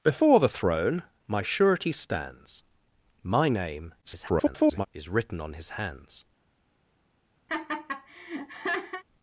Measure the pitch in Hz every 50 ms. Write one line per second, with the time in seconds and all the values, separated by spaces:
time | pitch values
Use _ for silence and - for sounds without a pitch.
0 | _ 156 139 - 311 311 277 214 143 123 - - - 90 82 80 85 117 156 180
1 | - _ _ _ _ - 107 104 92 - - - 196 196 - 87 - 85 - -
2 | - _ 104 82 71 65 65 64 - - - - _ _ _ _ _ _ _ _
3 | _ _ _ _ - 92 101 131 160 151 120 101 90 82 73 76 82 85 - _
4 | _ - - - - - 90 78 - 294 - - 311 302 - - 202 _ _ -
5 | - 85 92 113 113 - 87 82 78 78 76 80 80 - - - 107 90 71 65
6 | 69 _ - - - _ _ _ _ _ _ _ _ _ _ _ _ _ _ _
7 | _ _ _ _ _ _ _ _ _ _ 320 311 - - 302 302 - - 285 277
8 | _ _ - 349 - 330 339 277 294 - - - - 349 349 370 - - - 370
9 | - _ _ _